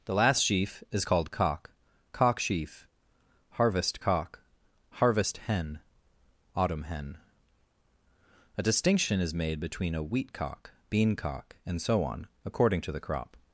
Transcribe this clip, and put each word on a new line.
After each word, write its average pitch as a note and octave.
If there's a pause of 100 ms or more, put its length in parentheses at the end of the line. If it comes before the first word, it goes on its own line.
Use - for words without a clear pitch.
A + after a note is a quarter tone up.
The G2
last A#2+
sheaf G2
is G2+
called E2+
Cock, - (420)
Cock A#2+
sheaf, - (640)
Harvest G2+
cock, - (500)
Harvest A2+
hen, D#2+ (760)
Autumn F2
hen. D2+ (1400)
A G2+
distinction A2+
is E2
made D#2+
between E2+
a D#2+
Wheat A#2+
cock, - (160)
Bean G#2+
cock, - (100)
and F2
so A2
on, C#2+ (180)
according G2
to D#2
the D2
crop. - (160)